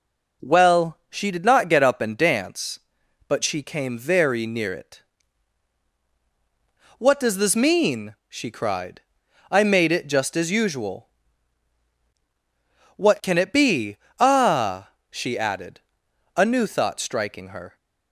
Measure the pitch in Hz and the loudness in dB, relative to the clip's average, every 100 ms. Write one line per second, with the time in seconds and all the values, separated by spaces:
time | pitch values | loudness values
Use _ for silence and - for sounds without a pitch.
0 | _ _ _ _ 127 170 180 175 165 - | _ _ _ _ 2 6 6 4 0 -8
1 | _ - 202 180 190 254 175 156 135 - | _ -8 -6 -2 2 2 4 4 4 2
2 | 110 110 165 120 95 - - - _ _ | -6 0 0 0 -6 -10 -12 -12 _ _
3 | _ _ _ 143 - 160 - 160 131 117 | _ _ _ -4 -2 -6 -8 -8 -8 -8
4 | 131 185 147 120 113 113 101 85 - - | -2 2 2 0 -4 -6 -6 -8 -14 -20
5 | _ _ _ _ _ _ _ _ _ _ | _ _ _ _ _ _ _ _ _ _
6 | _ _ _ _ _ _ _ _ _ _ | _ _ _ _ _ _ _ _ _ _
7 | 247 285 247 190 202 226 277 339 233 117 | 0 2 -2 0 0 2 2 2 0 -4
8 | 104 - _ - 123 - 110 92 92 - | -10 -18 _ -12 -12 -6 -4 -4 -8 -16
9 | _ _ _ _ _ 190 214 196 160 170 | _ _ _ _ _ 2 4 2 2 0
10 | 143 139 131 165 170 214 220 139 104 95 | 0 -2 -2 -4 -2 -2 -2 -4 -8 -10
11 | _ _ _ _ _ _ _ _ _ _ | _ _ _ _ _ _ _ _ _ _
12 | _ _ _ _ _ _ _ _ _ - | _ _ _ _ _ _ _ _ _ 2
13 | 202 208 - 170 185 285 277 151 104 101 | 2 2 0 0 2 2 4 2 -4 -12
14 | _ _ 254 277 233 147 107 92 98 _ | _ _ 2 4 2 2 -2 -4 -14 _
15 | _ - 131 110 107 95 90 _ _ _ | _ -10 -6 -4 -4 -4 -10 _ _ _
16 | _ _ _ - 208 254 214 - 107 - | _ _ _ 0 2 2 -2 -2 -4 -4
17 | - 120 104 - 92 95 87 _ _ _ | -6 -4 -6 -8 -16 -16 -16 _ _ _
18 | _ | _